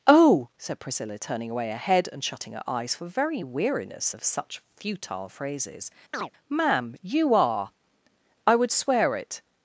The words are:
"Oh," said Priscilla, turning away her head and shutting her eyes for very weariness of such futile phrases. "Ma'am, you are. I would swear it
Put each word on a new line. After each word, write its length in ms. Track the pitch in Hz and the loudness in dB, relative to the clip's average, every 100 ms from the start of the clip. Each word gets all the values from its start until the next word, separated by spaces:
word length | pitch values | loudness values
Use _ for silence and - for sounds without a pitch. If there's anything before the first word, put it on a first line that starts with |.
| - | 10
"Oh," 420 | 302 320 170 123 _ | 8 8 6 0 _
said 220 | - 143 | -10 -8
Priscilla, 400 | - - 110 104 | -8 -8 -8 -10
turning 320 | - 117 117 | -6 -6 -4
away 180 | 117 117 | -6 -4
her 80 | 110 | -6
head 320 | - 185 175 | 2 2 2
and 120 | 139 | -8
shutting 300 | - 127 113 | -8 -8 -12
her 100 | 113 - | -10 -6
eyes 280 | 123 123 | -4 -4
for 100 | - | -8
very 380 | 175 214 302 294 | -6 -4 -2 -4
weariness 720 | 139 127 226 262 98 - - | -6 -4 -2 -2 -6 -8 -8
of 100 | 110 | -6
such 380 | - - - - _ | -6 -6 -8 -18 _
futile 560 | _ - 101 - 92 95 | _ -8 -8 -8 -8 -10
phrases. 640 | - 143 143 - - - _ _ 269 196 _ _ | -8 -8 -6 -10 -10 -16 _ _ -8 -8 _ _
"Ma'am, 460 | 302 320 151 120 123 | -2 2 0 -2 -12
you 360 | 180 294 311 214 | -4 0 4 4
are. 340 | 131 107 98 _ _ _ _ _ _ _ | 4 0 -6 _ _ _ _ _ _ _
I 120 | - 233 | 4 4
would 160 | 240 | 2
swear 420 | - - 247 160 | 0 0 2 2
it 280 | 104 - - _ _ | 0 -6 -14 _ _